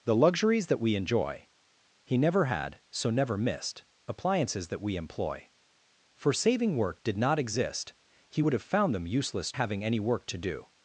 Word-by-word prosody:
The 115 Hz, -, +4 dB
luxuries 190 Hz, -, +5 dB
that -, -, +2 dB
we 115 Hz, -2 st, +2 dB
enjoy 95 Hz, -4 st, -1 dB, 0.6 s
He 125 Hz, -, 0 dB
never 170 Hz, +7 st, +4 dB
had, 125 Hz, -, -3 dB
so -, -, -1 dB
never 120 Hz, -3 st, +1 dB
missed; 115 Hz, +5 st, -3 dB, 0.2 s
Appliances 145 Hz, -, -1 dB
that -, -, -6 dB
we 105 Hz, -1 st, -2 dB
employ 80 Hz, -3 st, -6 dB, 0.7 s
For 145 Hz, -, +2 dB
saving 225 Hz, -, +3 dB
work 110 Hz, -, -2 dB
did 110 Hz, -4 st, -2 dB
not 130 Hz, +8 st, +3 dB
exist; 125 Hz, -4 st, -2 dB, 0.4 s
He -, -, 0 dB
would 155 Hz, 0 st, +4 dB
have 120 Hz, -, 0 dB
found 200 Hz, 0 st, +2 dB
them 85 Hz, -3 st, -4 dB
useless 135 Hz, +9 st, -2 dB
having 105 Hz, -6 st, -2 dB
any 110 Hz, +1 st, +1 dB
work 115 Hz, +2 st, -1 dB
to -, -, -5 dB
do. -, -, -6 dB
125 Hz, 175 wpm, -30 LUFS, 110-165 Hz, 0.7 s, luxuries